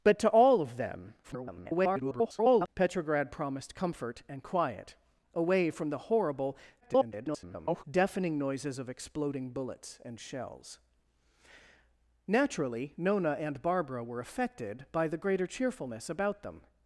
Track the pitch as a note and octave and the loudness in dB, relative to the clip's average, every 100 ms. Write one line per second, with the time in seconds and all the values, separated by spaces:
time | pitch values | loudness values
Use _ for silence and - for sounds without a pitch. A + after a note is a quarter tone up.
0 | G#3 G#3 A3 A3 C4 A#3 C#3 A#2+ A2 F#2+ | 6 6 6 8 8 6 2 -4 -4 -6
1 | F#2 - - B2 B2+ F2 F2+ E3 F#3 G3 | -12 -18 -12 -10 -8 -12 -2 2 2 2
2 | C3+ B2 A#3 - A#3 A#3+ F3 - F3+ F#3+ | -2 0 -2 4 6 6 4 0 0 0
3 | D3+ D3 C#3+ - C#3+ C3+ - - F3+ D#3+ | 0 0 0 -4 -4 -4 -10 -4 -4 -2
4 | A#2+ - - C#3 - F#3 D3+ G2+ - - | -8 -8 -12 -14 -2 0 0 -2 -12 -20
5 | _ _ _ E3+ E3+ F#3+ E3 - D#3 C#3 | _ _ _ -2 2 4 2 0 -4 -4
6 | - A3+ E3+ C3+ C3+ - - _ _ C4 | 0 2 2 0 -4 -4 -18 _ _ 2
7 | A#3 G#3 C4+ D3+ F2 F2 D#3 F3 - D#3+ | 2 -4 -6 -6 -8 -8 -4 -4 0 2
8 | G3 G#3 F3+ D3 C#3 C3+ C#3+ C3 B2 B2 | 2 2 0 0 0 -2 -4 -6 -8 -10
9 | - D3+ C#3+ C#3 B2+ B2 B2+ F2+ - - | -10 -4 -2 -2 -6 -6 -6 -8 -14 -16
10 | B2 A2+ - C3+ A2+ B1 - - _ _ | -14 -14 -10 -8 -10 -12 -18 -20 _ _
11 | _ _ _ _ - - - - _ _ | _ _ _ _ -20 -20 -20 -20 _ _
12 | _ _ - A3+ C#4 - C3+ A#2 C#3+ - | _ _ 0 2 2 0 -2 -2 -6 -2
13 | F3+ G#3 E3 C#3+ D3+ C3 E3+ F#3 C#3+ B2+ | 2 2 2 0 -4 -2 0 0 0 -6
14 | A#2 A#2+ A#2+ - B3 - G#2+ B2 C#3 E3 | -6 -8 -6 -4 -4 -4 -8 -8 -4 -2
15 | E3 E3 G3 F#3+ F3+ - B3+ - C3+ A2 | 0 0 0 0 0 0 -2 -2 -8 -8
16 | - - G3+ G3+ G#2 D#2+ _ _ | -6 -2 -2 -2 -10 -14 _ _